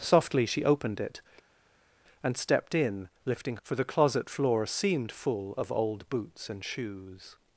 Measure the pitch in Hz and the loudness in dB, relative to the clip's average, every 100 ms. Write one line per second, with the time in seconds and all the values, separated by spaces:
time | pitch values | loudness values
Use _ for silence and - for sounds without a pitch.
0 | - 170 - 135 113 - 147 147 120 104 | 8 6 6 0 2 2 4 2 2 -4
1 | 104 - _ - _ _ _ _ _ _ | -6 -8 _ -20 _ _ _ _ _ _
2 | - _ 127 123 - 135 - 165 127 98 | -20 _ -4 -4 2 2 2 0 0 -2
3 | 92 _ - 123 - 113 - 123 131 - | -10 _ -4 -4 -4 -8 -4 -2 0 4
4 | 147 120 - - 135 113 107 - 202 165 | 4 4 -4 0 2 2 0 0 0 0
5 | 113 - 143 107 98 117 - 113 110 104 | -2 -4 -2 -2 -4 -6 -2 0 0 -2
6 | - 127 95 - - 101 - - 113 98 | -4 -4 -4 -12 -10 -10 -8 -6 -6 -8
7 | 95 92 - - _ | -14 -16 -18 -20 _